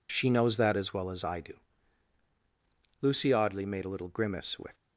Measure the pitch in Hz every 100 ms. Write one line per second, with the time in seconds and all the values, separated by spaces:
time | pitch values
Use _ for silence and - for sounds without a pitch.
0 | - - 131 120 117 110 110 101 95 101
1 | 92 90 87 87 - - _ _ _ _
2 | _ _ _ _ _ _ _ _ _ _
3 | 139 135 139 120 107 98 98 98 92 98
4 | 90 101 107 90 - - - - _